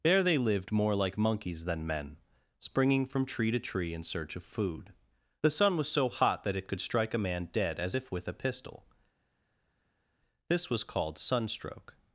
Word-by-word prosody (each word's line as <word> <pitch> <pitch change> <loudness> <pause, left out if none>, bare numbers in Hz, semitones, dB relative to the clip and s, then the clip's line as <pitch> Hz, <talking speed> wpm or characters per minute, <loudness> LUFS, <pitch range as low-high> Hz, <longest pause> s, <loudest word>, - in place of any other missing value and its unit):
There 190 +4 +7
they 180 -4 +5
lived 105 -6 0
more 105 -1 +3
like 95 -1 0
monkeys 105 -7 -1
than 85 -2 -2
men, 75 -2 -4 0.4
springing 135 0 +3
from 135 0 -1
tree 115 -4 0
to 120 - +2
tree 90 -6 -3
in 80 0 -7
search - - -5
of - - -9
food. 90 -7 -5 0.5
The 155 - +6
sun 200 +3 +5
was 150 -1 0
so 145 -4 +3
hot - - +2
that 100 -2 -1
it 95 0 -5
could 100 -2 -3
strike 110 +2 0
a - - +3
man 90 -4 -2
dead - - 0
as 90 +8 0
if 130 0 -2
with 90 -1 -6
a - - -3
pistol. - - -5 1.6
This 175 -1 +1
was 115 -3 +1
called 80 0 -3
sunstroke. 120 -4 -2
110 Hz, 190 wpm, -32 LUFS, 90-130 Hz, 1.6 s, There